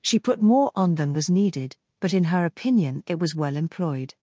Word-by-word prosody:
She 230 - +3
put 245 +1 -1
more 255 +6 +5
on 185 -3 +2
than 145 -2 -2
was 155 +1 -2
needed, 180 -9 0 0.2
but 190 -2 -2
in 190 -2 +3
her 175 +1 +1
opinion 170 - 0
it 175 -2 -4
was 165 -2 -2
well 145 -2 -3
employed. 155 -4 -5
175 Hz, 205 wpm, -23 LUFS, 150-200 Hz, 0.2 s, more